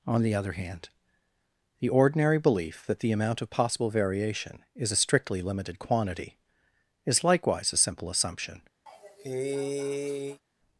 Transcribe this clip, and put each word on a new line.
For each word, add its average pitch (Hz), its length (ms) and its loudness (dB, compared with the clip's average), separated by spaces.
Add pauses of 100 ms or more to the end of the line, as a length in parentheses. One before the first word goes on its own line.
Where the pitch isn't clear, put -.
On 117 160 2
the 113 100 2
other 98 200 -2
hand, 90 360 -8 (880)
the 123 100 -2
ordinary 151 520 6
belief 92 460 2
that 107 140 -2
the 113 120 2
amount 110 300 0
of 110 80 -8
possible 117 400 0
variation 104 760 -2 (120)
is 117 160 -4
a 101 60 0
strictly 101 440 0
limited 95 380 -6
quantity, 101 580 -2 (680)
is - 180 0
likewise 165 500 2
a 92 40 2
simple 87 320 0
assumption. - 520 -6 (2250)